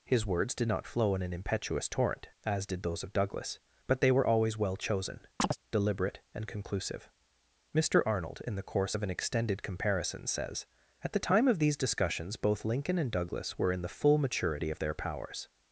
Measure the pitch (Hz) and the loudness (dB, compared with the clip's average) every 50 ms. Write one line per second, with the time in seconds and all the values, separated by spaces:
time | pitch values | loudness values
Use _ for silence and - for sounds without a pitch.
0 | _ - 127 117 107 104 90 85 98 127 - - 120 113 104 - - - - 123 | _ 2 2 2 2 2 2 2 2 0 0 -2 0 0 0 -2 -2 -4 0 2
1 | 113 104 95 92 92 90 87 87 95 - 113 107 - - 82 71 - - - - | 2 2 2 2 0 -2 -4 -4 -2 -2 -2 -2 0 -2 -2 -2 -2 -2 0 0
2 | 127 95 - - - - _ _ _ 107 104 101 98 - 92 90 - 87 85 - | 0 0 0 -4 -10 -20 _ _ _ -2 -2 -2 -2 -4 -6 -2 -2 -4 -4 -4
3 | - 98 _ 101 101 101 - - - - - - _ _ _ _ _ - 131 127 | -6 -2 _ 0 0 0 -2 -6 -6 -6 -10 -12 _ _ _ _ _ 0 2 4
4 | 135 131 127 135 - 110 113 113 110 110 110 107 104 95 95 - - - 107 95 | 4 4 4 4 4 4 4 4 4 2 2 0 0 -2 -2 -4 -2 -2 -2 -2
5 | 95 - - 90 - - _ _ - - - _ _ _ - 107 101 104 98 95 | -2 -6 -8 -10 -14 -20 _ _ 0 0 0 _ _ _ 0 2 2 2 2 0
6 | 92 101 - - _ _ _ 107 110 - - 104 98 - 104 95 - - - - | -2 -2 -2 -8 _ _ _ -8 -8 -6 -6 -8 -6 -4 -4 -4 -2 -4 -8 -8
7 | - - _ _ _ _ _ _ _ _ _ _ _ _ - 156 160 - - 180 | -10 -16 _ _ _ _ _ _ _ _ _ _ _ _ 0 0 2 4 4 4
8 | - 110 107 95 85 - - - - - 104 98 - - - 101 95 95 - 101 | 4 4 0 0 -2 -6 -8 -8 -6 -4 -4 -4 -6 0 0 0 2 2 0 -2
9 | 104 95 92 - - - - 113 117 110 98 - - - 92 85 - 107 98 90 | -2 -2 -2 -4 -4 -2 0 0 2 0 -2 -2 -2 -6 -6 -2 0 0 0 0
10 | 85 - - - - - - - - 50 - - - _ _ _ _ _ _ _ | 0 -4 -6 -6 -6 -4 -2 -2 -4 -4 -6 -8 -10 _ _ _ _ _ _ _
11 | - 160 - 196 - - 185 214 262 277 214 160 151 151 143 - 135 120 - - | -8 -2 -2 -2 0 4 4 4 6 4 4 4 2 2 2 0 -2 -2 2 0
12 | 98 85 - - 82 92 110 - - 104 107 - - 107 117 139 143 - 180 180 | 0 0 0 -4 -6 -6 -4 0 2 2 2 2 0 0 0 0 0 0 0 0
13 | 151 120 - 90 90 85 - - - - - - 101 92 92 90 87 87 - - | 0 0 0 0 -2 0 -2 -4 -4 -6 -2 0 2 2 2 0 -2 -6 -4 2
14 | - 147 147 151 147 131 - - - 85 76 73 - 78 78 - 80 76 76 - | 4 4 6 6 4 0 0 0 0 -2 0 0 -2 -2 -2 0 -2 -2 -2 -2
15 | - 82 76 69 52 - - - - _ _ _ _ _ | -4 -4 -4 -4 -8 -8 -10 -12 -12 _ _ _ _ _